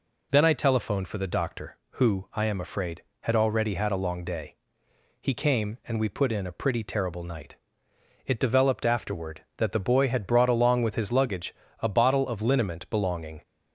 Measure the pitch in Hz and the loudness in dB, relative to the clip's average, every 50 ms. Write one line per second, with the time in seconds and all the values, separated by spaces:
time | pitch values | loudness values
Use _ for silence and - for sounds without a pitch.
0 | _ _ _ _ _ _ - 143 156 165 156 - - 139 131 123 - - 107 98 | _ _ _ _ _ _ 4 4 6 4 2 4 2 2 2 2 0 0 -2 -2
1 | 95 - - 92 95 87 - 98 85 92 - - 76 82 - _ _ _ - - | -2 -4 -4 -4 -4 -2 0 -2 -2 -2 -4 -10 -14 -14 -14 _ _ _ -2 2
2 | 131 117 101 95 92 _ - 107 107 110 104 95 87 - - 104 92 87 82 - | 2 2 2 0 -4 _ -4 -2 -2 -2 -2 -4 -6 -6 -4 -4 -4 -4 -6 -10
3 | _ _ _ _ - - 110 110 110 110 107 110 107 107 98 82 104 104 101 95 | _ _ _ _ -4 0 2 2 2 2 2 0 0 0 -2 -2 -2 -2 0 -2
4 | 95 90 90 90 85 90 87 80 76 - _ _ _ _ _ _ _ _ _ _ | -2 -2 -4 -4 -6 -6 -6 -6 -8 -12 _ _ _ _ _ _ _ _ _ _
5 | _ _ _ _ _ 139 123 - - 147 135 117 107 104 110 - _ - 113 110 | _ _ _ _ _ -6 -4 -2 0 0 0 0 -2 -4 -6 -10 _ -4 -2 -2
6 | 110 104 _ - 139 123 113 104 95 90 - - - 139 123 120 104 - - 107 | -2 -2 _ -2 0 0 0 -2 -4 -6 -8 -4 -4 -2 -2 -2 -4 -4 -4 -2
7 | 95 90 82 90 87 85 82 78 73 - - _ _ _ _ _ _ _ _ _ | -2 -2 -4 -6 -8 -8 -8 -10 -12 -14 -20 _ _ _ _ _ _ _ _ _
8 | _ _ _ _ _ - 127 - - 113 117 131 135 139 123 - - 117 117 117 | _ _ _ _ _ -4 -2 0 0 2 4 4 4 4 0 0 0 0 0 0
9 | - - 98 82 80 80 80 - _ _ _ - 113 101 - 110 92 - 123 131 | -2 -6 -8 -6 -6 -10 -10 -12 _ _ _ -2 -2 0 0 -2 0 2 2 2
10 | 139 123 120 123 98 90 120 120 123 123 120 117 120 123 123 123 120 110 - 123 | 2 2 0 -2 -2 2 4 4 4 4 4 4 4 4 4 2 2 0 0 -2
11 | 107 95 120 127 135 120 98 90 - - - _ _ _ _ _ - 113 92 117 | -2 0 2 2 2 0 -2 -6 -6 -10 -14 _ _ _ _ _ -4 0 2 4
12 | 117 127 135 139 135 - 117 98 107 120 139 135 110 92 82 82 - _ - 107 | 4 4 4 2 0 -2 -2 -2 0 2 2 2 0 -2 -4 -8 -6 _ -2 0
13 | 101 92 87 85 80 78 80 80 _ _ _ _ _ _ | 0 0 -2 -4 -6 -8 -10 -12 _ _ _ _ _ _